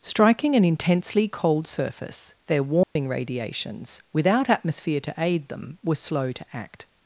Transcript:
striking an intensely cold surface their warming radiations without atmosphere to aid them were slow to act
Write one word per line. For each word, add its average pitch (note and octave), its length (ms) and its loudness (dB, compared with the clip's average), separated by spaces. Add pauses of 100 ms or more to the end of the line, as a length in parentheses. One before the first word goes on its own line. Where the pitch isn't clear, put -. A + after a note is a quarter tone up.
striking A#3 520 4
an G#3+ 100 8
intensely F3 600 2
cold D#3+ 400 0
surface - 680 -6 (140)
their D3 160 2
warming D3 440 0
radiations B2 920 -6 (100)
without F#3+ 380 2
atmosphere D#3+ 500 0
to - 160 -8
aid E3 340 -2
them - 340 -12
were E3 100 0
slow C3+ 380 -2
to - 120 -10 (100)
act - 340 -14 (180)